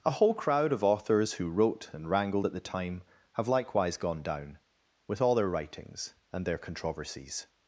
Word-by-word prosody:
A - - +4
whole 215 0 +6
crowd 150 -7 +3
of 110 -7 -2
authors 105 +1 +4
who 85 -2 -4
wrote 110 +6 +2
and 80 +1 -9
wrangled 100 +1 +2
at - - 0
the 90 - -6
time, 90 -1 -5 0.3
have 115 +1 -2
likewise 120 -9 +2
gone 80 -3 -3
down, 70 -1 -6 0.5
with - - -3
all 125 -1 +6
their 100 -4 +3
writings 90 - -6 0.2
and 90 0 -5
their 85 -2 0
controversies. 70 - -7
100 Hz, 180 wpm, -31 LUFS, 90-115 Hz, 0.5 s, whole